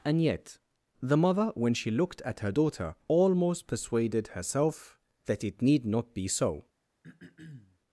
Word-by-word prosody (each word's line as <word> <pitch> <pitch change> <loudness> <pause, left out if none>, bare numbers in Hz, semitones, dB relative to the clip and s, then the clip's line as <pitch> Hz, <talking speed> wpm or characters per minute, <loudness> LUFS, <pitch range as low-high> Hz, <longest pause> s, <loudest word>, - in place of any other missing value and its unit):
And 150 +3 +2
yet 155 -3 -1 0.4
the 145 +3 +3
mother 185 +6 +3
when 120 0 +1
she 120 -1 -3
looked 175 +11 -1
at - - -7
her 100 -2 -3
daughter 150 +7 0
almost 175 0 +3
persuaded 115 -2 -1
herself 140 - -2 0.3
that 105 +1 -2
it 105 +3 -7
need 140 -1 +4
not 115 +3 -2
be 95 -1 -5
so. - - -1
135 Hz, 145 wpm, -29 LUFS, 115-165 Hz, 0.4 s, need